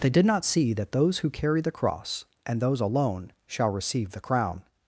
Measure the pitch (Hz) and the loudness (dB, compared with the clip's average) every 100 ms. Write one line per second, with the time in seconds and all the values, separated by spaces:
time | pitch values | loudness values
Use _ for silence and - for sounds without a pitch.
0 | 135 151 202 208 - 170 127 107 104 131 | 4 4 4 2 0 2 2 0 -2 2
1 | 165 180 156 - 151 160 160 - 107 80 | 2 2 -4 -2 0 0 -2 -2 -2 -2
2 | - - - _ - 117 123 135 104 131 | -8 -10 -12 _ -6 -2 0 0 0 0
3 | 135 92 90 _ _ - 113 98 - 131 | 0 -4 -10 _ _ -2 0 0 -4 -4
4 | 101 101 - 127 101 87 - _ | -6 -10 -2 0 0 -6 -14 _